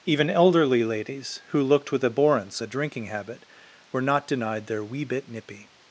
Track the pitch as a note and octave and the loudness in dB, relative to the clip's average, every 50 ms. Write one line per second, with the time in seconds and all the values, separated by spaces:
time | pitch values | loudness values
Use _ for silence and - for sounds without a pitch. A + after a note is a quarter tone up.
0 | _ F#3 D3+ C#3+ D3+ D3+ G3 F3 F3 F#3 E3+ E3 D#3 C3+ B2+ A#2+ A2+ A2 A2+ G#2+ | _ 0 2 2 2 2 4 6 6 6 6 6 4 4 4 2 2 0 -2 -4
1 | G#2 - C3+ C#3 B2 - - - - - - D3 C#3 C3 C#3+ C#3+ C#3 - C#3+ C3 | -6 -8 -10 -10 -10 -12 -14 -14 -10 -2 0 0 4 4 4 2 2 -2 -2 0
2 | C3+ A#2+ A2 C#3 C#3+ D3+ D3 A#2+ F#2+ G2+ - - A#2 G#2+ A2 C3+ D3 D3 - B2+ | 0 0 2 4 4 4 4 2 0 -6 -10 -10 -10 -6 -6 -6 -6 -6 -6 -10
3 | A2 F#2+ G#2+ G#2 G2+ G#2 A2+ - - _ - - - - - - _ _ - C3 | -10 -8 -8 -8 -8 -10 -14 -16 -18 _ -20 -20 -20 -20 -20 -20 _ _ -4 -2
4 | C3 C#3 C#3+ C#3+ - - C#3+ B2+ A2+ A2 A2 A2 G#2+ - A2+ G#2+ G#2 G#2 A#2+ C#3+ | 0 0 0 0 0 -2 -4 -2 -2 -4 -4 -6 -4 -4 -6 -6 -4 -6 -8 -8
5 | D3 B2 B2 C3+ - - A#2 A2+ - - G2+ G2+ G#2 _ _ _ _ _ | -6 -4 -6 -6 -6 -8 -14 -14 -14 -14 -20 -20 -20 _ _ _ _ _